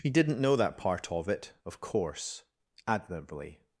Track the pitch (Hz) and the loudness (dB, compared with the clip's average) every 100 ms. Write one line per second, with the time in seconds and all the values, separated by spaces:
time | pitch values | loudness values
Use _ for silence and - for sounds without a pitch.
0 | 147 143 156 127 135 135 101 - 98 87 | 4 4 4 2 4 4 4 2 0 0
1 | - 85 82 104 - _ - - - 110 | -2 -4 -2 -2 -4 _ -14 -12 -2 -2
2 | 82 - - - _ _ _ - - 107 | -2 -6 -10 -12 _ _ _ -10 -2 -2
3 | - 85 73 76 76 78 _ _ | -4 -12 -10 -12 -12 -16 _ _